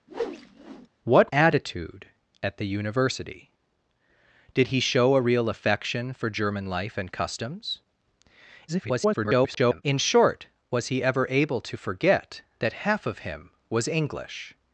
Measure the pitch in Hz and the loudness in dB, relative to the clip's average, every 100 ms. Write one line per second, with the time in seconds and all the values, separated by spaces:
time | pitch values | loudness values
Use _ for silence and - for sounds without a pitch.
0 | _ 440 453 - - - - - - _ | _ -8 -8 -8 -20 -20 -20 -20 -20 _
1 | - 139 - 139 160 151 - 90 82 98 | 4 4 4 4 4 2 -2 -10 -10 -14
2 | - _ _ _ 101 - 104 101 104 120 | -20 _ _ _ -8 -4 -4 -4 -2 0
3 | 131 - - - - _ _ _ _ _ | 0 -2 -10 -14 -20 _ _ _ _ _
4 | _ _ _ _ _ - 113 127 - 127 | _ _ _ _ _ 0 2 2 0 2
5 | 127 139 120 120 117 113 110 104 - 120 | 4 4 4 2 0 0 0 0 -2 -6
6 | 127 127 117 104 104 101 98 90 101 - | -8 -6 -6 -2 -2 -2 -4 -4 -4 -6
7 | 90 - 95 - 117 185 - - _ _ | -8 -4 -4 -4 -8 -8 -10 -10 _ _
8 | _ _ _ _ - - - 175 - 127 | _ _ _ _ -20 -20 -4 -4 0 0
9 | 208 208 107 127 131 - 123 131 143 139 | 2 0 2 4 2 2 0 2 0 0
10 | - 240 185 - - _ _ 123 - 131 | 4 4 4 2 -14 _ _ -4 -2 0
11 | 127 131 127 131 151 127 - 113 - 95 | 0 0 0 2 2 -2 -6 -10 -8 0
12 | 170 151 - - _ _ 113 - 196 214 | 2 2 -2 -20 _ _ -4 -2 -4 -2
13 | 127 98 98 76 80 _ _ 113 151 165 | -4 -8 -10 -10 -14 _ _ -2 0 -2
14 | 151 76 60 - - - _ | -2 -4 -10 -14 -16 -20 _